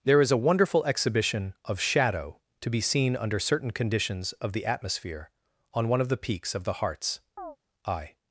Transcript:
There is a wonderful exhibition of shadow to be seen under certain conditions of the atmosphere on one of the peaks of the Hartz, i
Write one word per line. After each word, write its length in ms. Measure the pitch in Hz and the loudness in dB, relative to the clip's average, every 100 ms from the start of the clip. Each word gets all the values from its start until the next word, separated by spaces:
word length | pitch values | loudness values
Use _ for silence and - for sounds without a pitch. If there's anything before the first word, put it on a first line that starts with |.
There 180 | 131 147 | 6 6
is 100 | 135 | 6
a 60 | 127 | 4
wonderful 460 | 135 185 190 170 | 4 4 4 4
exhibition 680 | 147 - 131 110 107 107 95 - | 2 0 2 2 0 -2 -6 -8
of 160 | - 98 | -8 -4
shadow 560 | - 147 123 92 73 - _ _ | 0 2 2 0 -8 -14 _ _
to 80 | - | -4
be 100 | 117 | -2
seen 380 | - 143 131 127 | 0 0 2 0
under 200 | 110 104 | -2 -2
certain 340 | - 147 135 | 0 2 2
conditions 600 | - 117 107 - 95 90 | 0 0 0 -2 -4 -8
of 200 | - 110 | -6 -6
the 120 | 104 | -4
atmosphere 640 | 110 123 95 - 92 78 76 _ _ _ _ | -4 -4 -4 -6 -8 -12 -14 _ _ _ _
on 160 | 117 113 | -2 0
one 100 | 127 | 0
of 80 | 127 | 0
the 100 | 127 | -2
peaks 380 | - 92 - | -2 -4 -4
of 80 | 101 | -6
the 100 | 90 | -4
Hartz, 460 | 90 98 76 - - _ - 349 285 _ _ - | -4 -4 -4 -8 -8 _ -16 -16 -16 _ _ -6
i 260 | 85 76 _ _ | -6 -8 _ _